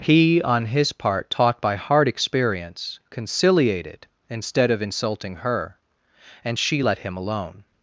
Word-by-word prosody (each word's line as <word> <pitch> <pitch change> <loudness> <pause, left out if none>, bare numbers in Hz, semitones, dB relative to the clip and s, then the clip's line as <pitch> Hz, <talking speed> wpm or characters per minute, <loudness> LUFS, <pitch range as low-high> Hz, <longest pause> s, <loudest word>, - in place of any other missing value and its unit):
He, 165 +1 +6
on 120 -6 +1
his 145 +5 +1
part, 95 -2 -3
taught 120 -1 +2
by 105 -1 0
hard 145 +6 +3
experience, 110 -8 -2
conciliated 115 - +1 0.2
instead 120 +2 0
of 110 -3 0
insulting 105 -2 -5
her, - - -4 0.7
and 115 0 -4
she 150 +4 +1
let 130 - +1
him 95 -2 -9
alone. 100 -1 -7
115 Hz, 140 wpm, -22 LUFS, 100-135 Hz, 0.7 s, He